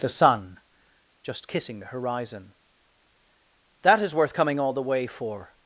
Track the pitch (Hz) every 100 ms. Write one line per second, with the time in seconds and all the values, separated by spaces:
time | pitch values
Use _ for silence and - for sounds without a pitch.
0 | 131 - 151 113 92 92 _ _ _ _
1 | _ _ - 117 - 175 - 107 92 131
2 | 123 120 117 104 95 _ _ _ _ _
3 | _ _ _ _ _ _ _ _ 180 214
4 | 202 151 147 - 151 143 135 131 131 131
5 | 123 - 117 104 104 _